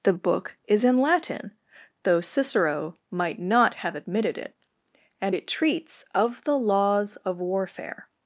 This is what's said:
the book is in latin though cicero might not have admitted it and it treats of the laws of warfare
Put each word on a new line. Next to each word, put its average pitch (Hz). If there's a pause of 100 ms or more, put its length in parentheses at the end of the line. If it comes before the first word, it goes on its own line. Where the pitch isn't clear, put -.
the 196
book 180 (100)
is 214
in 254
latin 302 (520)
though 175
cicero 165 (140)
might 175
not 220
have 165
admitted 185
it - (680)
and 190
it -
treats -
of 233
the 294
laws 202
of 180
warfare 185 (180)